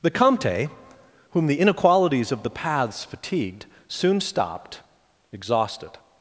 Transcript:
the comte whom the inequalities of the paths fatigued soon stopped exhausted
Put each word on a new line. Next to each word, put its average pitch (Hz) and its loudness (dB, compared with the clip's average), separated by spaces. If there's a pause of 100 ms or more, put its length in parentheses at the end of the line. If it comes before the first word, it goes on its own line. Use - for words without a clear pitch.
the 165 2
comte 151 2 (600)
whom 165 0
the 143 0
inequalities 180 4
of 113 -4
the 117 -4
paths 139 -4
fatigued 104 -6 (200)
soon - 0
stopped - -6 (520)
exhausted 107 -4 (300)